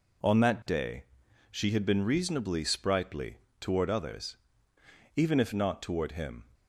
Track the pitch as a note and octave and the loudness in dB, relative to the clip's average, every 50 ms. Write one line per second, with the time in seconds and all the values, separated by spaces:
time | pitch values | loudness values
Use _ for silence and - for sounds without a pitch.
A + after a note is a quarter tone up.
0 | _ _ _ _ - G#2 G#2+ A2+ A#2 A#2+ G#2+ - - - F2 D2+ B1+ A#1+ A#1+ B1+ | _ _ _ _ 2 4 6 6 6 4 2 0 -2 -2 -2 -2 -2 -4 -8 -12
1 | - _ - - _ _ _ _ _ _ - - - G#2 G#2+ A2 G2 G2 G2+ G2+ | -14 _ -20 -20 _ _ _ _ _ _ -8 -2 -2 0 0 2 2 2 2 2
2 | G2 G#2+ C3+ F3 F#3 F3+ E3 C#3 G#2 F#2+ F2 E2 D2+ - - - - G2 G2 F#2+ | 2 2 0 0 -2 -2 -4 -4 -2 -2 -2 -2 0 -2 -4 -2 0 0 0 0
3 | F2+ - - D2 B1+ A1 A1 - _ _ _ _ - - F#2 F#2 F2+ E2+ G#2 A2 | 0 -4 -6 -8 -8 -8 -10 -16 _ _ _ _ -4 -2 0 0 2 0 -2 -4
4 | D#2+ B1+ A1 G#1+ - - - _ _ _ _ _ _ _ _ _ _ - - - | -4 -6 -10 -10 -12 -12 -14 _ _ _ _ _ _ _ _ _ _ -20 -20 -20
5 | - _ _ - D#3+ D#3+ D#3+ C3+ A2+ - G#2+ G2+ G2+ F#2+ D#2+ - - - F2 E2 | -20 _ _ 0 2 4 4 2 2 2 0 0 0 0 0 -4 -6 -4 -2 -2
6 | D#2 C#2+ D2+ E2+ D#2+ C2+ A#1+ A#1 - _ - _ _ | -2 -4 -4 -8 -8 -8 -8 -14 -18 _ -20 _ _